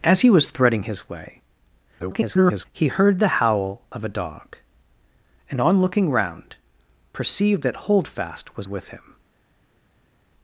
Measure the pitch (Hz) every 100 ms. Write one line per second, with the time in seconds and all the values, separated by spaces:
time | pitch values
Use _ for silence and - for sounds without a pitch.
0 | 156 190 247 190 - - 127 113 117 98
1 | - 85 80 _ _ _ _ _ _ _
2 | 185 190 - 185 185 98 - - 151 -
3 | 202 185 196 - 117 107 98 101 _ 110
4 | 107 104 85 76 - - _ _ _ _
5 | _ _ _ _ _ 127 135 190 185 208
6 | 180 123 92 85 - - _ _ _ _
7 | _ - 123 - 208 196 135 - - 208
8 | 151 - 85 - - - 98 98 - 90
9 | - _ _ _ _ _ _ _ _ _
10 | _ _ _ _